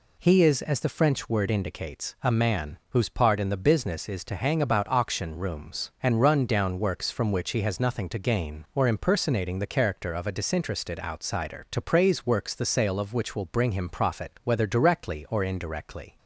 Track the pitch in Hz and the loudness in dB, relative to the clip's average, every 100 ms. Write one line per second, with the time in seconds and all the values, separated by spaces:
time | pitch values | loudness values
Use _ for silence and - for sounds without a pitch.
0 | _ _ 175 185 165 135 - 143 143 - | _ _ 4 8 6 4 -2 -2 -2 2
1 | 156 135 - 110 98 107 87 - 80 69 | 2 2 0 0 2 0 0 -6 -8 -8
2 | - - 131 113 117 98 73 73 _ 123 | -12 -4 0 2 2 0 -4 -10 _ 0
3 | 107 - 117 104 98 98 98 156 104 80 | 0 2 2 2 0 2 2 2 0 -6
4 | - 95 - 90 127 160 127 110 101 127 | -6 -8 -6 -4 -2 0 0 0 2 0
5 | 117 - 85 80 92 78 69 - - _ | 0 -4 -6 -4 -6 -6 -10 -10 -10 _
6 | 127 113 135 151 123 104 95 92 101 90 | 0 4 4 4 2 0 0 0 -2 -2
7 | - - 110 98 - 117 104 92 127 - | -6 -2 0 0 0 -2 -2 0 -2 -2
8 | 92 107 120 107 78 76 - 139 127 110 | -4 -2 0 0 -2 -8 -6 0 2 2
9 | - 202 - 113 90 92 101 - 110 - | 2 0 2 0 0 -2 -2 0 0 0
10 | 92 85 98 98 - 180 165 104 - 85 | -4 -4 -4 -4 -2 -2 -2 -6 -6 -6
11 | 85 80 - 92 80 - - - - 165 | -8 -8 -6 -4 -6 -10 -6 -6 2 4
12 | 190 175 - 110 - - 120 - 104 95 | 4 2 0 0 -2 -6 -2 0 0 0
13 | 101 120 107 107 92 117 123 98 90 - | -2 -4 -4 -6 -4 0 0 0 -4 0
14 | 101 - 80 - - 117 107 117 160 175 | -2 -2 -12 -6 -2 0 2 4 4 2
15 | - 78 - 110 95 92 82 76 - 82 | -4 -8 -4 -2 0 -2 -4 -8 -8 -14
16 | - _ | -14 _